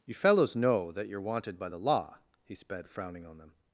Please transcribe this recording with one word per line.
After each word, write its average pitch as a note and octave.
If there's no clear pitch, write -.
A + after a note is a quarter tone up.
"You A#2
fellows F#3+
know A#2
that G2+
you're G2+
wanted G#2+
by F#2
the E2+
law," G2+
he G2+
sped, F2+
frowning F2
on D#2+
them. D#2